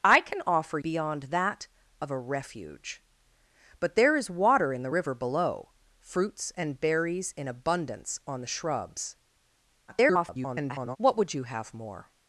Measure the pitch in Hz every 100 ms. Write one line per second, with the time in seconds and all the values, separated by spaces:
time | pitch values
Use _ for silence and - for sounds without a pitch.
0 | 196 262 - 392 240 165 156 156 165 160
1 | 156 147 135 175 190 - - _ _ _
2 | 147 135 123 139 - 117 78 73 - -
3 | _ _ _ _ _ _ - - 170 -
4 | 262 302 226 175 208 262 147 127 127 165
5 | 165 123 127 147 165 50 - _ _ _
6 | - 180 202 - - - 156 135 156 160
7 | 170 180 185 - 139 123 160 175 143 110
8 | - - - 131 123 - 165 131 - -
9 | - - _ _ _ _ _ _ - -
10 | 269 180 170 131 131 127 143 135 120 131
11 | 254 220 190 143 123 117 110 113 110 92
12 | - _